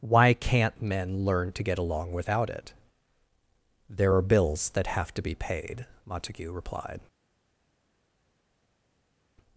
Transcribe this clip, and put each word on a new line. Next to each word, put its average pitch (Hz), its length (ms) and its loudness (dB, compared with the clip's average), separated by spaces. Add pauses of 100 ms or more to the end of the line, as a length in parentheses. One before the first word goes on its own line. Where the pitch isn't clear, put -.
Why 117 320 6
can't - 480 0
men 95 440 -2
learn 90 260 0
to - 100 -10
get 95 160 -2
along 85 340 -4
without 104 380 -2
it?" - 240 -12 (1120)
"There 98 280 4
are 92 80 6
bills 92 480 2
that - 180 -2
have - 280 -4
to 85 60 -4
be 82 140 -6
paid," - 520 -8 (180)
Montague 87 480 -10
replied. - 480 -10 (2500)